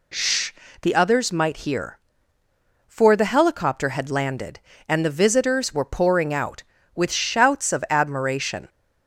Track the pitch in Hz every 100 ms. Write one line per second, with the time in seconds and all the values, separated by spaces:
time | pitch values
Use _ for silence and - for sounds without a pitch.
0 | _ - - - - - - - 170 165
1 | 185 247 233 165 160 143 - 123 80 -
2 | _ _ _ _ _ _ _ _ _ -
3 | 220 208 202 247 339 - 151 - 139 131
4 | 139 139 139 131 110 - _ - - 156
5 | 160 143 208 247 254 262 - 147 135 -
6 | 180 180 151 147 123 - _ _ _ -
7 | 175 - - 233 254 277 - 151 - 151
8 | 147 139 131 135 - 95 - _ _ _